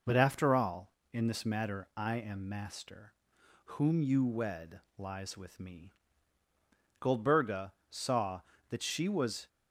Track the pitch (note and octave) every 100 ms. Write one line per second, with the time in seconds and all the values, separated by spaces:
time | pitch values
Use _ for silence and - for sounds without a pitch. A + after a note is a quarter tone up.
0 | - B2 C3+ - D3 C3 G#2+ F2 G2 _
1 | _ A#2 A2+ A2 A2+ G#2+ A2 G2 F#2 -
2 | G#2+ A#2 G#2+ G2 F#2+ G#2 G#2 - - -
3 | G#2+ _ _ _ - - - - D3 E3
4 | C#3 C3+ B2+ A2+ A2 E2+ E2 F2+ _ -
5 | G2 F#2+ F#2+ - F2+ - F#2 F2 F#2+ _
6 | _ _ _ _ _ _ _ _ _ _
7 | B2+ B2 A2 D#3 A#2 G2 G2 _ _ -
8 | - B2 G2 F#2 - _ _ A#2 - -
9 | F3+ G3 B2 - - _ _